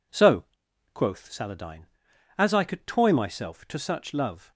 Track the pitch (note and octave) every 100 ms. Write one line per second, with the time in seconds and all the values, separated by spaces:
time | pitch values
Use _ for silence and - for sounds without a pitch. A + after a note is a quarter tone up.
0 | _ - G3+ G2 - _ _ _ _ -
1 | A2 F#2 - - G#2 F2+ F2 D#2+ D#2+ _
2 | _ _ _ - G3+ G#3 F3+ F3+ - -
3 | A#3 D3 G2+ - F2 - - D3+ - F3
4 | - D3 B2+ F2 -